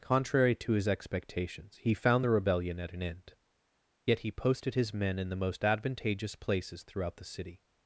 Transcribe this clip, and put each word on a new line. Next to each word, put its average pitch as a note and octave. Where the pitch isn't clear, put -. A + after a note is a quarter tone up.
Contrary C3
to -
his G#2
expectations, -
he A2+
found B2
the B2
rebellion F2+
at F2
an F2+
end, F2
yet A#2
he A2+
posted -
his A2+
men G2
in F#2
the F#2
most F#2+
advantageous G#2+
places -
throughout F2
the F2
city. F2